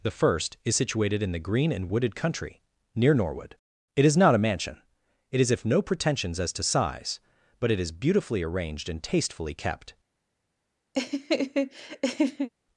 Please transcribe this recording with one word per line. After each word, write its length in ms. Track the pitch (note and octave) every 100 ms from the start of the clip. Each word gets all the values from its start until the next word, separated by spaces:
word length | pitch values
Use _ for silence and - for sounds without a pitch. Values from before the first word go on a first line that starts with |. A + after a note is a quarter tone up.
The 80 | A2
first 460 | - D3 E2 - -
is 100 | -
situated 500 | - C3+ A2+ G#2 G2+
in 80 | G2+
the 60 | E2+
green 340 | E2+ A2+ D#3+
and 180 | G2+ F2+
wooded 260 | G#2+ B2
country 460 | - C3 - D2+ - _ _ _
near 200 | A2+ B2+
Norwood. 420 | D3 E2+ C2 - - _ _ _
It 100 | -
is 120 | D3 D3+
not 180 | F#3
a 40 | A#2
mansion; 440 | A2 F#2 - C#2 _ _ _ _ _
it 100 | C3
is 100 | B2
if 140 | A#2
no 160 | G#2+ D3+
pretensions 580 | - F3+ D#3 C#3 F2+ E2+
as 140 | F2
to 100 | -
size; 560 | - C#3+ F2 - - - _ _ _ _
but 120 | A#2
it 100 | G2+
is 120 | E2+
beautifully 500 | E2 C3 G3 - A2
arranged, 480 | E2 F2+ E2 D2+ -
and 120 | D#2+
tastefully 520 | - F3+ - - D#2+
kept. 400 | D2 - - - _ _ _ _ _ _ _ _ _ _ - C4 C#4 - D#4+ C4+ C#4+ C4+ - - - C4 - C4+ - B3+ _ _